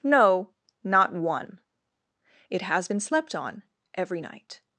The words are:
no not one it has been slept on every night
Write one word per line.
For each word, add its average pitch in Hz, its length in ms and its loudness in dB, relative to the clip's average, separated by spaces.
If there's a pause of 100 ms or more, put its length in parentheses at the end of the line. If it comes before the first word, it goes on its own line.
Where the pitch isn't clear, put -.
no 214 460 4 (340)
not 190 300 2
one 165 460 -4 (880)
it 185 120 -4
has 185 280 -2
been 208 140 -2
slept 311 340 -2
on 151 280 -8 (320)
every 180 260 -4
night - 420 -16 (180)